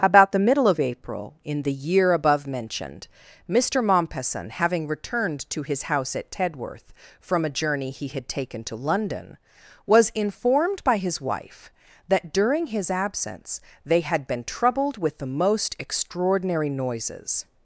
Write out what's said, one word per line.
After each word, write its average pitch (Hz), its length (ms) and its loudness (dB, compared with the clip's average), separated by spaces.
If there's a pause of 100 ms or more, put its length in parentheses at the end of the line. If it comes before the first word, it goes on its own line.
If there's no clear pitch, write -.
About 196 280 8
the 196 80 2
middle 247 280 4
of 170 120 4
April, 120 640 -4
in 147 180 -2
the 139 120 0
year 180 380 4
above 147 360 4
mentioned, 110 600 -8 (400)
Mister 247 360 0
Mompesson, 165 680 0
having 170 380 -2
returned 156 640 -4
to 156 100 -4
his 139 220 -4
house 139 320 -2
at - 160 -6
Tedworth, 156 600 -6 (280)
from 170 260 0
a 151 60 -2
journey 139 400 -2
he 139 160 -8
had 135 200 -6
taken 123 360 -6
to - 120 -8
London, 131 600 -4 (480)
was 220 300 6
informed 262 680 0
by 233 140 4
his 180 240 -4
wife - 500 -6 (360)
that 180 260 0
during 269 340 2
his 208 220 -4
absence 185 720 -6 (240)
they 165 160 4
had 151 240 -2
been 120 180 -4
troubled 262 540 0
with 165 220 -2
the 139 80 -6
most 180 500 0
extraordinary 180 920 -2
noises. 127 760 -6 (200)